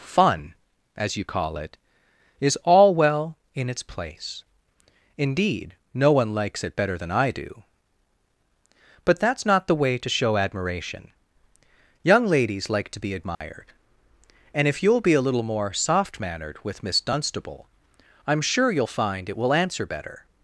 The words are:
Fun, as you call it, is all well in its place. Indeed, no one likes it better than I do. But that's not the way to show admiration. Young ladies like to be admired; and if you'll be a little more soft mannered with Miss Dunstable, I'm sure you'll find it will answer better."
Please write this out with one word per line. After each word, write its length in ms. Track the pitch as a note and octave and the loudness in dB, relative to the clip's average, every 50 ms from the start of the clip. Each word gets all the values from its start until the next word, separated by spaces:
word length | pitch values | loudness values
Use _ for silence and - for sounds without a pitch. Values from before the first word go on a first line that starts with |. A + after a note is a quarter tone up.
Fun, 540 | - - - F#3 F#3+ E3 G2+ D#2 D2 E2+ - _ _ _ _ _ _ _ _ | -20 0 4 4 4 4 4 0 -8 -16 -20 _ _ _ _ _ _ _ _
as 180 | - G#2 G#2 - | -6 -4 -4 -4
you 80 | G#2 F#2+ | -6 -8
call 340 | - - F#2+ E2+ D#2+ D#2+ | -4 -4 -4 -4 -4 -6
it, 200 | D2+ D#2 - - _ _ _ _ _ _ _ _ _ _ _ _ _ | -8 -10 -10 -14 _ _ _ _ _ _ _ _ _ _ _ _ _
is 180 | C#3 C#3+ C#3 - - | -2 -2 -2 0 4
all 320 | E3+ F3 F#3+ G3+ G3+ F3+ | 6 8 8 8 8 8
well 420 | D#3+ D3+ D3 D3+ D3+ D#3 D#3+ D#3 _ _ _ _ | 4 4 4 2 0 -4 -6 -10 _ _ _ _
in 160 | C#3+ B2+ B2 | -6 -6 -6
its 140 | B2 - - | -6 -8 -12
place. 600 | - - - F2 D2+ - _ - - - - _ _ _ _ _ _ _ _ _ _ _ _ _ _ _ | -12 -10 -10 -10 -10 -12 _ -16 -14 -14 -16 _ _ _ _ _ _ _ _ _ _ _ _ _ _ _
Indeed, 600 | - D3 C#3 C3+ E3 G3+ G#3+ C3 F2+ E2+ E2+ - _ _ _ - | -4 -2 -2 0 0 0 0 -2 -4 -8 -12 -18 _ _ _ -2
no 180 | B2 C3+ D3 | 4 4 6
one 220 | D3+ C3+ A#2 G#2+ G#2+ | 6 6 4 2 -2
likes 300 | G#2+ G#2 G2+ - - - | -2 -4 -4 -6 -6 -8
it 120 | E2+ _ | -6 _
better 220 | - G2+ F#2+ F#2 | -2 -2 -2 -4
than 140 | E2 E2+ E2+ | -6 -6 -2
I 180 | F2+ A2+ C3+ C3+ | 0 0 0 0
do. 340 | - - D2 - - - - _ _ _ _ _ _ _ _ _ _ _ _ _ _ _ _ _ _ _ _ _ _ _ _ _ _ _ _ | -2 -6 -10 -12 -14 -18 -20 _ _ _ _ _ _ _ _ _ _ _ _ _ _ _ _ _ _ _ _ _ _ _ _ _ _ _ _
But 140 | - F3 - | 2 2 4
that's 260 | G#3 A#3 C4+ - - | 2 -2 -2 -2 0
not 220 | G#3+ G3 F#3 - | 2 2 2 4
the 80 | - E3+ | 0 0
way 220 | D3 C#3+ C3 B2 A#2+ | 2 2 0 0 -2
to 100 | - - | -4 -4
show 280 | - - C3 A2+ G#2+ | -2 0 0 2 2
admiration. 760 | G2+ G2 F#2+ - F#2+ F2+ F2+ F2+ F2 - - - - - - _ _ _ _ _ _ _ _ _ _ _ _ _ _ _ _ _ _ | 2 0 -2 -2 -4 -4 -4 -4 -6 -8 -10 -12 -14 -16 -20 _ _ _ _ _ _ _ _ _ _ _ _ _ _ _ _ _ _
Young 260 | _ D#3 G3 A#3+ B3 | _ 4 4 4 4
ladies 420 | G#3 E3+ C#3 B2 G#2+ G2+ G2 - - | 2 2 2 2 0 -2 -6 -4 -2
like 200 | A2 G#2 G2+ - | -4 -4 -4 -6
to 100 | - G#2 | -12 -10
be 140 | - G2+ F#2+ | -8 -8 -8
admired; 600 | F2+ - F2+ E2+ _ D#2 D#2 D#2 - - - _ _ _ _ _ _ _ _ _ _ _ _ _ _ _ _ - | -6 -6 -8 -8 _ -10 -16 -14 -18 -20 -20 _ _ _ _ _ _ _ _ _ _ _ _ _ _ _ _ -2
and 120 | C#3+ D3 | 0 0
if 140 | C#3+ C#3 - | 0 0 2
you'll 200 | - G3 A#3 B3 | 4 4 4 4
be 120 | - F#3 D#3+ | 4 4 4
a 80 | C#3 | 4
little 220 | B2+ C3+ B2+ A#2+ A2+ | 4 2 0 0 -2
more 280 | A2 A2 G#2+ G#2 G2+ | -2 -2 -2 -2 -4
soft 480 | G2+ - - - D#3+ F#3+ G3 - - | -2 -4 0 2 2 0 0 -2 -6
mannered 460 | - G#2 F2 E2+ D#2+ D#2 D2+ D2 - - | -8 -8 -8 -6 -8 -10 -12 -12 -8 -8
with 180 | G#2+ F#2+ - | -8 -8 -6
Miss 200 | - F#2+ F2 - | -6 -2 -2 -2
Dunstable, 680 | - - B2+ D3 D3 - - G#2 - - D2 - - _ _ _ _ _ _ _ _ _ _ _ _ | -2 0 -2 -2 -4 -4 -6 -8 -10 -10 -14 -14 -18 _ _ _ _ _ _ _ _ _ _ _ _
I'm 160 | - D3+ D#3 | -2 0 0
sure 300 | D3 - - B3 C4 B3+ | 0 0 0 2 0 2
you'll 160 | G3+ C#3+ A#2 | 2 0 -2
find 400 | - - - A2+ G2+ F#2+ F#2+ F#2 | -2 -2 -2 -2 -2 -2 -6 -8
it 80 | G2 F#2+ | -8 -6
will 180 | F#2 A#2 B2 C#3 | -2 0 2 2
answer 320 | D#3+ F3+ F#3 - - - | 2 0 -2 -4 -8 -6
better." 400 | - - D2+ - - - - _ _ _ _ | -6 -6 -10 -10 -12 -16 -18 _ _ _ _